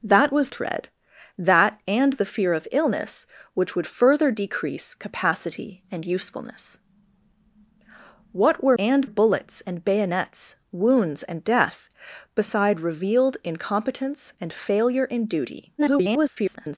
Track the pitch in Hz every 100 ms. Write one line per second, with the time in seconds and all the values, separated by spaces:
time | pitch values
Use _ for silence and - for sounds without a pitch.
0 | 208 202 285 294 269 - - - - _
1 | _ - - - 175 170 208 220 - 214
2 | 277 269 - - 180 160 - 269 320 160
3 | - - - - - - 180 180 - -
4 | 247 294 302 220 202 - 151 139 - -
5 | 202 - 180 160 170 - - - _ 170
6 | 160 185 - - - - - - _ _
7 | _ _ _ _ _ _ _ _ _ -
8 | - _ _ 180 247 - 269 240 208 277
9 | 277 - 220 165 - - - 175 202 202
10 | 190 180 - - - - _ 175 214 262
11 | 175 143 - 165 - 240 151 - - _
12 | - - - - 208 214 202 185 165 156
13 | 190 233 262 262 175 160 - 208 220 -
14 | 269 285 - _ 170 - - 202 240 254
15 | 262 240 220 160 123 - _ - 294 277
16 | 185 240 302 - 196 - 151